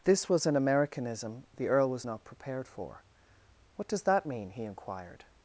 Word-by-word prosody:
This 190 Hz, +1 st, +5 dB
was 175 Hz, -3 st, +4 dB
an 155 Hz, -2 st, +4 dB
Americanism 135 Hz, -4 st, +1 dB
the -, -, -3 dB
Earl 135 Hz, 0 st, +5 dB
was 125 Hz, -1 st, -5 dB
not 110 Hz, -3 st, -7 dB
prepared 130 Hz, +1 st, -9 dB
for. -, -, -12 dB, 0.7 s
"What 205 Hz, -, -7 dB
does 210 Hz, -2 st, -2 dB
that 190 Hz, -4 st, +4 dB
mean?" 115 Hz, -9 st, -7 dB
he 110 Hz, +5 st, -9 dB
inquired. 95 Hz, -3 st, -11 dB
130 Hz, 175 wpm, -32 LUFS, 115-155 Hz, 0.7 s, This